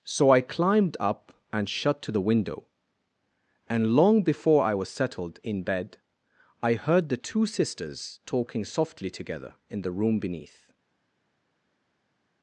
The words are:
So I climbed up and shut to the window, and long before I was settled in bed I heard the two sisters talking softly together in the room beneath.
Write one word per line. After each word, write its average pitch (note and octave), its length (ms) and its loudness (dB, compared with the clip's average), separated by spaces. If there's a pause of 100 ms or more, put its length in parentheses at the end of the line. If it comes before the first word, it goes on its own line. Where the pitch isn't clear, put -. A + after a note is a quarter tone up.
So - 280 4
I B2+ 100 8
climbed F#3 560 0
up - 360 -4 (180)
and G#2 160 -2
shut - 360 -2
to A#2 80 -6
the G#2 100 0
window, G2+ 420 0 (1040)
and A2+ 280 2
long G3+ 260 6
before D#3 420 2
I G#2+ 100 0
was F#2+ 140 -2
settled F#2 560 -6
in G2+ 200 -4
bed F#2 340 -4 (680)
I A#2 100 2
heard D#3 360 0
the B2 80 0
two G#3+ 300 -2
sisters - 800 -6
talking A#2+ 380 -4
softly G2 460 -4
together D2 440 -12 (160)
in G#2 120 -6
the F2+ 100 -4
room G#2+ 280 0
beneath. F2 520 -10 (1700)